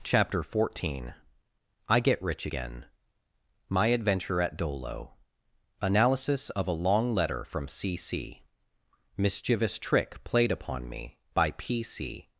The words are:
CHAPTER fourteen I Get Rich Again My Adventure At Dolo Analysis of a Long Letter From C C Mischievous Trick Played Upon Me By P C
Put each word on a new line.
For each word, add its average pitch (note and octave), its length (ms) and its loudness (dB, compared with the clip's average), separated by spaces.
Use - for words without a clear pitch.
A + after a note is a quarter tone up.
CHAPTER G2+ 380 2
fourteen D2 720 -2
I A#2 120 4
Get A#2+ 240 2
Rich E2 240 -4
Again B1 420 -6
My F#2+ 200 2
Adventure G2+ 520 0
At E2+ 160 0
Dolo C2 580 -6
Analysis B2+ 680 2
of F#2+ 200 -2
a F#2 40 0
Long G2+ 420 2
Letter C#2+ 320 0
From C#2+ 220 -4
C F#2 280 -2
C - 480 -4
Mischievous G#2 640 0
Trick - 480 0
Played A#2+ 260 2
Upon B1 380 -6
Me A1+ 280 -10
By D#2+ 200 2
P A#2+ 280 -4
C A2+ 460 -4